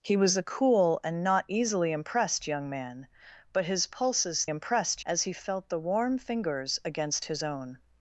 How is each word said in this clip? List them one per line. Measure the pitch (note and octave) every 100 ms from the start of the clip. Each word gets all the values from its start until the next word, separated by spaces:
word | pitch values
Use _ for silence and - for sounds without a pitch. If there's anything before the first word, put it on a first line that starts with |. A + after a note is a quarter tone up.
He | - G3+
was | F#3+
a | F#3+
cool | - - C4 A3 F3 D#3+
and | D#3+ E3+
not | F#3 F#3+ -
easily | G3+ A#3+ G3+ E3+
impressed | D#3 D3+ A#3+ - - -
young | D3 C#3+
man, | C#3 B2+ B2 C3+ _ - - _
but | F#3+
his | E3+ F#3
pulses | - - B3+ - F3 D#3+ -
impressed | D3+ - A#3+ F3 - -
as | F3
he | -
felt | F3 - F#3+ F#3+
the | E3
warm | E3 G#3 B3 B3+
fingers | - A#3 E3+ C#3 C3+ -
against | E3+ D#3 D3+ -
his | - D3+
own. | D3+ C#3+ B2+ C3 _ _